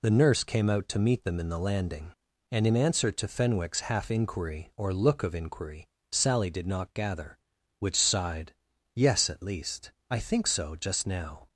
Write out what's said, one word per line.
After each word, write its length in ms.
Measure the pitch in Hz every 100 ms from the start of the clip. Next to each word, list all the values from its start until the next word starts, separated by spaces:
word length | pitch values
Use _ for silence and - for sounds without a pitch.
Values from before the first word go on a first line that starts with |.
The 60 | 113
nurse 340 | 110 151 113
came 240 | - 113 104
out 220 | 101 -
to 100 | 104
meet 260 | 107 123
them 140 | 95 87
in 100 | 85
the 100 | 85
landing, 540 | 98 101 90 78 82 - _ _ _
and 140 | 113
in 100 | 110
answer 360 | 117 156 - 117
to 160 | - 104
Fenwick's 540 | - 123 107 85 -
half 280 | - 110 -
inquiry 640 | 113 110 - 82 78 -
or 180 | - 101
look 280 | 92 123 143
of 140 | 92
inquiry 520 | 85 80 - 78 76 - _ _
Sally 380 | - 139 123 95
did 160 | 80
not 280 | 90 95 92
gather 420 | - 104 85 78 - _ _ _ _
which 160 | 98
sighed: 580 | - - 101 87 82 82 _ _ _ _
"Yes 340 | - 135 110 -
at 140 | 82
least, 480 | 95 92 - - - _ _
I 100 | 123
think 280 | - 233 208
so 280 | - 78
just 300 | 80 98 92
now." 420 | 98 92 76 71 -